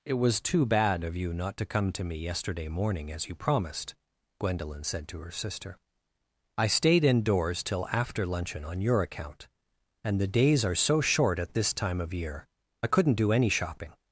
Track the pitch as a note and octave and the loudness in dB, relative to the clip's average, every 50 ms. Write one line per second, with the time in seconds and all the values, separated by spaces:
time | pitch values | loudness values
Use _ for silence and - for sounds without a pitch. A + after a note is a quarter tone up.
0 | _ - C3+ B2 B2 B2 A2 - - - - F3 C#3 A2 A2 G#2+ A2 G2+ F#2+ F2 | _ -2 0 2 4 2 2 2 -2 2 2 2 4 4 4 4 4 4 2 0
1 | E2+ E2+ E2+ F2+ F2+ F2 E2+ E2+ F2+ F2 - - F2 - - G#2+ G2+ F#2+ F2+ - | -2 -4 -2 -2 -2 -2 -2 -2 -2 -4 -4 -6 -8 -2 0 0 0 0 -2 -2
2 | F#2 F2 E2 D#2 E2 E2+ E2+ - - - E2+ E2+ D#2+ D#2 D#2+ F2 G2+ G#2+ G2 E2 | -4 -4 -4 -4 -4 -4 -6 -4 -4 -4 -6 -4 -6 -4 -2 -2 -2 -2 -2 -4
3 | D2+ D2+ D#2 D#2+ - - F2 - - - D3 B2 F2+ D2+ - - - - - _ | -6 -8 -8 -8 -8 -10 -10 -6 -2 0 0 0 -2 -4 -8 -10 -12 -12 -16 _
4 | _ _ _ _ _ _ _ _ - F#2 F2+ E2+ D#2+ D2+ D2 D2 D2+ - - E2 | _ _ _ _ _ _ _ _ -2 -2 -2 -2 -4 -6 -8 -8 -6 -6 -6 -6
5 | D2+ - - D#2 D#2 E2+ - - - G#2 - - - F#2+ F2+ _ _ _ _ _ | -8 -8 -12 -12 -12 -10 -10 -8 -8 -8 -8 -8 -12 -14 -14 _ _ _ _ _
6 | _ _ _ _ _ _ _ _ _ _ _ - A2+ G#2 - - - D#3 E3+ F3 | _ _ _ _ _ _ _ _ _ _ _ -2 0 0 2 2 4 6 6 6
7 | D3+ C3+ B2+ A#2 G#2 A2 G2+ F#2 E2 E2+ F2+ - - - G2+ F2+ F#2 - - A#2 | 6 6 4 4 4 4 2 2 2 0 -2 -4 -4 -4 -4 -4 -2 -2 -2 -2
8 | B2 - - - G2 F2 F2+ F2 F2 - - D#2+ D2 D#2 E2+ F#2 G2 A#2 B2 G#2+ | -2 -2 -2 -4 -2 -2 -2 -4 -4 -6 -8 -10 -8 -6 -4 -2 0 2 2 2
9 | F2 - - - D#2+ D2+ - _ - _ _ _ _ _ _ _ _ _ _ _ | 2 -2 -6 -10 -10 -10 -12 _ -20 _ _ _ _ _ _ _ _ _ _ _
10 | - A2 G2+ G2 G2 F#2+ G2+ A#2 B2+ D3 D#3 C3+ A2 F#2+ F2 - - - D3+ D#3 | -4 -2 0 0 0 2 4 4 4 6 4 4 2 0 0 0 2 2 2 2
11 | C#3 - - - C#3+ G2+ F2 F2+ F2 - - A#2 G#2 - - - - F#2+ F#2 F2+ | 2 2 2 2 2 2 2 -2 -4 -4 -2 -2 -2 -2 -2 -2 -2 -2 -2 -2
12 | F2 E2 F#2 F2 E2 D#2 D2 D2 - _ _ _ _ _ _ _ - - - F#3+ | -4 -4 -4 -4 -4 -6 -8 -10 -14 _ _ _ _ _ _ _ -4 2 4 4
13 | F3+ D3+ A#2 G2+ A2 G2+ G#2+ B2 B2+ G#2 - - F#2 E2 D#2 - E2+ - - _ | 6 6 4 4 4 4 4 4 4 2 2 0 -2 -6 -8 -10 -14 -16 -16 _
14 | _ _ | _ _